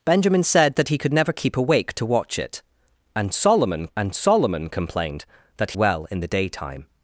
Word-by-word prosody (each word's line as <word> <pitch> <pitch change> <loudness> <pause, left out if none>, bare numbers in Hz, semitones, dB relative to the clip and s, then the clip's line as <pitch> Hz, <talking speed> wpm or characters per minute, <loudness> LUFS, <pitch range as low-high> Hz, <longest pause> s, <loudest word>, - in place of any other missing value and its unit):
Benjamin 185 +2 +4
said 160 -5 +5
that 150 -2 +1
he 150 - +1
could 145 +1 -3
never 155 +2 +3
keep 135 -5 -4
awake 130 -1 +1
to 115 - -4
watch 120 0 -1
it; - - -8 0.5
and 105 -3 -3
Solomon 95 - +2
and 100 -3 -3
Solomon 90 - +2
complained 85 -4 -6 0.3
that - - -3
well 80 -1 0
in 95 - -5
the 85 - -6
daytime. 80 -8 -5
110 Hz, 180 wpm, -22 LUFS, -, 0.5 s, said